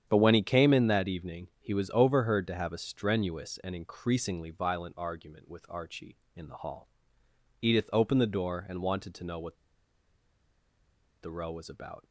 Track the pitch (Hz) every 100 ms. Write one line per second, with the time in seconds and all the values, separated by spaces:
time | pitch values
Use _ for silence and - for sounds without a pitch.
0 | _ 104 107 113 - 127 143 135 117 101
1 | 95 92 90 85 90 _ - 101 98 113
2 | 131 135 113 104 90 87 87 85 - -
3 | 101 113 95 80 69 - 92 87 82 -
4 | 120 123 - 87 82 82 90 87 85 -
5 | 85 82 78 78 - 85 - 85 82 -
6 | - - _ - 76 65 78 67 - _
7 | _ _ _ _ _ _ 117 113 - 110
8 | 110 135 113 98 90 87 95 92 92 95
9 | 95 - 87 85 82 _ _ _ _ _
10 | _ _ _ _ _ _ _ _ _ _
11 | _ _ 85 82 82 82 80 71 - -
12 | _